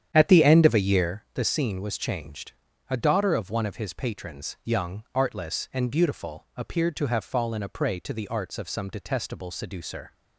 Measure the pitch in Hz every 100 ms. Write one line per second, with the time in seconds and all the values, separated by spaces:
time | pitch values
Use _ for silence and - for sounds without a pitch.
0 | _ 160 - 180 143 165 156 110 95 95
1 | 85 95 _ - 113 - 127 92 104 -
2 | - 90 76 73 - _ _ _ _ 127
3 | 151 180 202 143 92 113 107 - 107 -
4 | 127 107 87 71 - - - 110 87 98
5 | - 131 135 104 82 - - 131 123 139
6 | 170 - 82 76 _ - 117 170 170 -
7 | 139 117 - 127 117 110 101 - 139 92
8 | - 113 101 110 92 - 95 - 98 101
9 | - 127 - 92 90 - 90 90 - 76
10 | 69 _ _